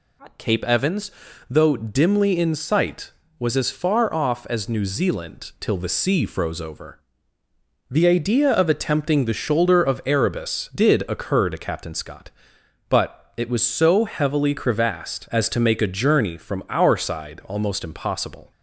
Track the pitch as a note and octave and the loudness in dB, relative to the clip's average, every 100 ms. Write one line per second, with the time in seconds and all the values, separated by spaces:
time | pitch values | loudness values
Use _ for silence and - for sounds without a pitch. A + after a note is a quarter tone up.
0 | _ _ - - - F#2+ A#2 A#2+ C#3 G3+ | _ _ -20 -10 -2 -2 2 0 0 -4
1 | - - - - - C3+ D#3 C3 A2 B2 | -8 -16 -20 -20 -2 2 2 0 -2 2
2 | F3 G#3 G3+ F3 E3 D#3 - G3+ F2+ - | 2 4 2 2 0 -2 -2 0 0 -6
3 | - _ _ _ A#2+ B2+ B2 - F3+ A3 | -18 _ _ _ -2 0 -2 -4 0 0
4 | A#3 E3 C3+ A#2+ - A#2 G2+ A2 G2 G#2 | 0 0 -2 -2 -4 -6 -2 -2 -2 0
5 | F#3 G#2 E2 D2 - - - F#2+ F2+ - | 0 -2 -6 -14 -18 -8 -4 -2 -2 -2
6 | - G3 G#2+ - E2 E2 D#2+ D2+ D2+ - | 0 0 0 0 -2 -2 -8 -10 -16 -18
7 | _ _ _ _ _ _ _ _ _ C3+ | _ _ _ _ _ _ _ _ _ 2
8 | F3 F3 D#3 B3 C#4+ G#3 D#3+ D3+ - D3+ | 4 4 2 2 4 2 2 0 0 -2
9 | D3+ D3 A2+ A2 - D3+ F3 F3+ C#3 B2 | 2 2 2 -2 0 2 4 4 4 0
10 | B2+ C#3+ A2+ E2+ D#2+ - - - A3 A#2 | 0 2 2 0 -8 -8 -8 2 4 4
11 | - A2 - C3+ F#2+ D#2+ - D#2+ E2 D#2+ | 2 -6 0 2 2 -2 -6 -8 -8 -10
12 | - D2 - _ - _ _ _ _ B2 | -10 -14 -18 _ -20 _ _ _ _ 2
13 | F#2+ - _ - A#2 A#2+ - - D#3+ G3 | 2 -6 _ -6 -2 -2 -2 2 4 4
14 | A3 - C#3 C#3+ D3 C#3+ C3 A2 A2+ E2+ | 0 -2 0 2 0 0 -2 0 0 -2
15 | - - - A2+ A2 A#2+ A#2 A2 G2+ F#2+ | -10 -12 -2 -2 0 2 2 2 0 0
16 | C3+ D3+ G2 E2 - F#2+ - B2+ F3 G#2+ | 2 2 0 -4 -8 -8 -4 2 2 2
17 | - D#2+ D2+ D2 - G#2 G#2+ G2 D#2+ - | -2 -6 -8 -14 -8 -4 -2 -4 -8 -6
18 | G#2+ F#2+ E2+ D#2+ - _ | -4 -4 -8 -12 -20 _